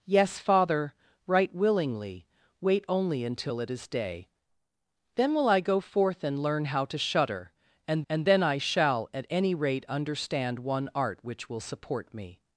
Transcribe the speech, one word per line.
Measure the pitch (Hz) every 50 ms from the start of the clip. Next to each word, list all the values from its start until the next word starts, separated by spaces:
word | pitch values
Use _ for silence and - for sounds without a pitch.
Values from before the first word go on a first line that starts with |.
| _
"Yes, | - 190 196 196 190 - -
father, | - - 196 190 185 170 160 151 147 147 _ _ _ _ _ _ _
right | - 185 185 196 185 -
willingly, | 175 202 214 214 190 160 135 117 107 104 98 92 90 - _ _ _ _ _ _ _
wait | 175 190 190 202 - -
only | 185 190 190 180 156 127 120
until | 120 123 - - 151 120 117
it | 120 110
is | 127 120 -
day. | - - 123 107 92 85 87 87 _ _ _ _ _ _ _ _ _ _ _ _ _ _ _ _ _ _
Then | - 247 285 311
will | 311 285 233
I | 202 190
go | 175 196 190 196
forth | 185 - - 202 196 190 180 - -
and | 143 139 143
learn | 143 147 151 151 151
how | 139 143 139 135
to | 131 -
shudder, | 147 - - - 170 147 127 104 92 87 - _ _ _ _ _ _ _
and | - 156 160 147 _
and | 156 160 151
then | 196 196 190
I | 180 156 139 139
shall, | - - - 180 156 147 131 117 107 -
at | - 135 127 _
any | 165 180 196 190 180
rate, | 156 147 139 135 135 131 -
understand | 131 143 147 147 151 - - - 160 139 127 123 123 117
one | 120 131 135 135 139 135 _
art | 143 135 113 92 -
which | - 120 117 - - _
will | 120 113
support | - - 147 - - - 139 117 - _ -
me." | 110 98 87 90 _ _ _ _